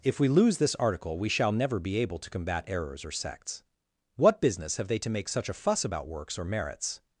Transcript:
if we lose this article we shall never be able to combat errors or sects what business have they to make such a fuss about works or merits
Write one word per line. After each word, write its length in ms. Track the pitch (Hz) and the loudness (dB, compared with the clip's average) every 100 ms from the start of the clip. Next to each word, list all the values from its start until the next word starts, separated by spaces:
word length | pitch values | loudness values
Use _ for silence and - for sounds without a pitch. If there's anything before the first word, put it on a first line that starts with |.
if 160 | 135 - | 0 2
we 100 | 139 | 6
lose 280 | 151 233 185 | 8 6 6
this 160 | 147 | 0
article 440 | - 120 87 85 82 | 2 0 0 -4 -2
we 100 | 107 | 0
shall 220 | - 110 | 2 2
never 280 | 107 131 110 | 2 0 0
be 180 | 87 101 | 0 0
able 200 | 117 85 | -2 -4
to 120 | - | -6
combat 320 | 95 87 85 | -6 -2 -4
errors 400 | - 90 76 69 | -2 -4 -4 -8
or 60 | 78 | -10
sects 520 | - 73 - - - _ _ _ _ _ | -8 -8 -8 -12 -14 _ _ _ _ _
what 260 | - 180 208 | 4 4 6
business 360 | 143 87 78 - | 0 0 -6 -6
have 100 | 98 | -2
they 100 | 110 | -2
to 140 | 113 | -2
make 180 | 110 95 | -4 -4
such 180 | 123 - | -6 -6
a 60 | |
fuss 320 | - - 214 | -2 -2 0
about 220 | 113 82 69 | -2 -4 -6
works 320 | 78 76 - | -10 -8 -8
or 60 | |
merits 560 | 87 107 76 - - - _ _ | -4 -4 -6 -6 -8 -10 _ _